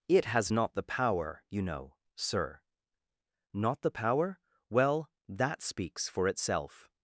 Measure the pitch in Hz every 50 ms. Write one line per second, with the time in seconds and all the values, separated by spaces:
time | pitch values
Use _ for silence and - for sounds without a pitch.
0 | _ - 170 190 - 107 113 117 104 92 110 113 113 - _ 98 92 - - -
1 | 127 120 101 87 80 78 78 - _ _ 98 101 95 90 78 69 67 67 _ _
2 | _ _ _ - - - - 98 80 67 - - _ _ _ _ _ _ _ _
3 | _ _ _ _ _ _ _ _ _ _ - 101 107 113 139 _ - 160 - -
4 | 113 113 123 143 170 190 190 _ _ _ _ _ _ _ 104 123 131 139 147 156
5 | 156 _ _ _ _ - 98 95 127 143 165 _ - - - - 92 78 _ -
6 | - - - - 92 98 92 - - - 98 82 71 69 - - - _ _ _